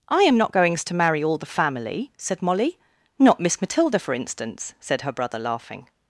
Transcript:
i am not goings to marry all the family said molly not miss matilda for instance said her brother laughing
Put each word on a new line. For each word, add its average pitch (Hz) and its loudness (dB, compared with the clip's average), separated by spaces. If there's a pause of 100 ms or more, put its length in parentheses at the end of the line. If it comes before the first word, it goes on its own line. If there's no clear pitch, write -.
i 349 4
am 277 6
not 220 0
goings 175 2
to 175 -6
marry 165 2
all 156 0
the 156 -10
family 143 -4
said - -6
molly 190 -2 (420)
not 269 6
miss 175 -2
matilda 254 0
for - -4
instance - -10
said 131 -4
her 139 -6
brother 120 -6
laughing 117 -8 (220)